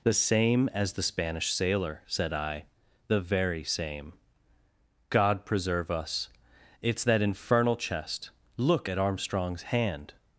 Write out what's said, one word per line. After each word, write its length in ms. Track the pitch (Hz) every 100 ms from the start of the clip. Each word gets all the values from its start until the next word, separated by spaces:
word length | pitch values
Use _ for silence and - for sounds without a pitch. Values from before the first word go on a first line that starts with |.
"The 100 | 117
same 540 | 104 - 110 113 123 131
as 240 | 101 101
the 100 | -
Spanish 500 | - - 82 80 -
sailor," 480 | - 92 101 85 76 -
said 240 | - 82
I. 360 | 78 76 76 - _ _ _ _
"The 100 | 107
very 460 | 87 98 92 82
same. 480 | 78 - 78 73 73 - _ _ _ _ _ _ _ _ _
God 360 | 113 101 101
preserve 460 | - 104 92 87 82
us! 380 | 82 76 - - _ _ - - _
It's 220 | 120 113
that 180 | 120 110
infernal 540 | 104 95 - 120 120
chest! 560 | 117 - 82 - - - _ _ -
Look 320 | 131 170 -
at 100 | 92
Armstrong's 720 | 98 98 - 98 90 85 -
hand!" 440 | 120 110 73 73 - _